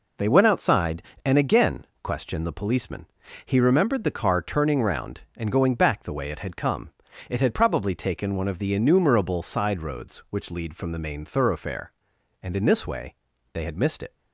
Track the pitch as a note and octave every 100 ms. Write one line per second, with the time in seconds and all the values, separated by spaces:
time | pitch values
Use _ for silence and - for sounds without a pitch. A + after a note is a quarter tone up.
0 | _ - G#2 D3 A3 F#3 - A#2+ E2 E2
1 | - - C3+ C#3 C#3 A3+ C#3 C2 - _
2 | - D2 - E2 E2 D#2 G2+ B2+ - -
3 | - _ - - - C3 B2 C3 A3+ C4+
4 | F#3+ - G#2 F2+ - D3 D3+ D3+ F#3+ C#2
5 | G#1+ - - - A2 C3 C3 A#2+ F3 G#2
6 | - D2 C#2+ D2+ G2 - C#3 D2 D#2 _
7 | _ - - A#2+ C3 - A3+ E3 G2 F2
8 | - E2+ G2+ G2 G2 F2+ G2 G2 A#2+ F#3+
9 | E3 A#2 F2+ F2 - A#2 G#2 F#2 D#2 B1+
10 | A1+ - _ G2+ - E2+ E2 - E2+ E2
11 | D#2 D2 D2+ C3+ B2 E2 - A1+ - _
12 | _ _ _ _ F#2 F#2+ A2+ G#3+ - C2
13 | B1+ _ _ _ _ E2 D#2+ D#2 C#3+ -
14 | - _ _